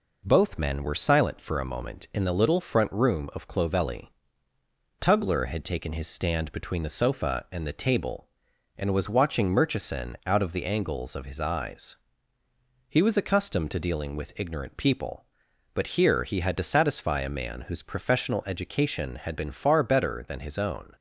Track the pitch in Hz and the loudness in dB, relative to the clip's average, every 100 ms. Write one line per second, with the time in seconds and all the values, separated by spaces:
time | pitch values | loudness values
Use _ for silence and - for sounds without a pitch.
0 | _ _ 95 127 208 - 71 69 71 73 | _ _ 4 4 4 0 -2 0 -2 0
1 | - 147 101 - - 73 65 64 58 - | 4 4 4 -2 -4 -4 -2 -6 -8 -12
2 | - - 92 90 113 175 - 113 107 101 | -6 -2 0 4 4 2 2 2 2 2
3 | 127 85 71 - - 101 82 92 73 58 | 2 2 -4 -8 -4 0 2 2 0 -4
4 | - _ _ _ _ _ _ _ _ _ | -12 _ _ _ _ _ _ _ _ _
5 | - 214 98 78 64 82 - 87 80 78 | 4 4 4 0 0 -4 -4 -4 -2 0
6 | 80 - 87 82 78 - - 87 78 - | 0 0 0 0 -2 -6 -4 -4 0 2
7 | 123 139 73 64 - 87 76 - 131 123 | 2 2 -2 -2 -6 -6 -6 -2 0 0
8 | 64 52 _ _ _ _ _ - 101 98 | -2 -8 _ _ _ _ _ -4 0 2
9 | 95 113 143 - 98 98 156 104 - 69 | 2 2 2 2 2 4 2 0 0 -2
10 | 60 - - 104 92 87 87 107 82 69 | -6 -8 0 2 2 -2 -2 -2 -2 -4
11 | 64 71 67 69 78 82 57 - - - | -4 -6 -8 -4 -2 -2 -6 -8 -12 -12
12 | _ _ _ _ _ _ _ _ _ 147 | _ _ _ _ _ _ _ _ _ 2
13 | 208 214 - 202 - 90 76 90 87 78 | 4 2 2 2 2 0 0 -2 -2 -2
14 | 71 73 69 - 92 80 67 - 139 131 | -2 -6 -8 -6 -6 -4 -8 0 0 0
15 | - - _ _ _ _ _ - - - | -4 -10 _ _ _ _ _ -4 -2 4
16 | 175 67 - 98 90 87 - 147 160 - | 4 4 0 -2 0 0 2 2 2 0
17 | - 71 69 69 58 60 - 90 - - | -2 -2 -2 -4 -6 -8 -6 -8 -6 -8
18 | - 127 - 107 - 90 95 - 143 - | 0 0 0 -4 -2 -6 -4 -2 0 0
19 | 69 62 - 78 76 - 139 156 131 131 | -4 -6 -6 -4 -6 0 2 4 4 2
20 | 82 58 57 67 71 98 101 57 - - | 2 -6 -8 -8 -4 -2 -2 -4 -10 -20